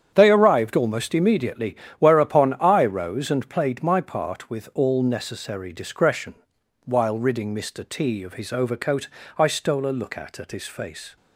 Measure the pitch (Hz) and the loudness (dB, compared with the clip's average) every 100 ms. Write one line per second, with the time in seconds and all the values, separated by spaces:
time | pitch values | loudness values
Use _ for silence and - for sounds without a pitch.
0 | _ - 208 208 208 139 113 165 117 110 | _ 6 6 8 6 4 2 0 0 -2
1 | - 160 190 208 120 - 113 - - - | -2 0 2 2 -2 -4 -8 -8 -20 4
2 | 156 160 147 151 135 127 170 202 120 95 | 6 6 4 4 2 2 2 4 2 0
3 | 87 113 - 143 - - 143 120 160 185 | -6 -6 -4 -4 -2 -4 -4 -4 -2 -2
4 | - 107 82 92 - 113 - - 131 131 | -2 -8 -6 -8 -10 -12 -8 -2 0 0
5 | 127 120 - 113 - 101 92 85 95 - | 0 -2 -8 -12 -10 -10 -10 -12 -14 0
6 | 160 - - - _ _ _ _ - 123 | 0 0 -12 -18 _ _ _ _ -2 0
7 | 113 110 127 117 104 107 - - - - | 0 0 -2 -2 -6 -8 -10 -14 -14 -4
8 | 143 104 92 - 104 123 123 120 - 143 | -4 -4 -8 -12 -8 -4 -4 -2 -2 -4
9 | - - - - 156 - - 143 135 135 | -6 -20 -16 0 0 0 -4 -2 -4 -4
10 | 104 - 76 - - 101 - - 98 78 | -6 -10 -14 -16 -12 -12 -12 -12 -12 -12
11 | - _ _ | -20 _ _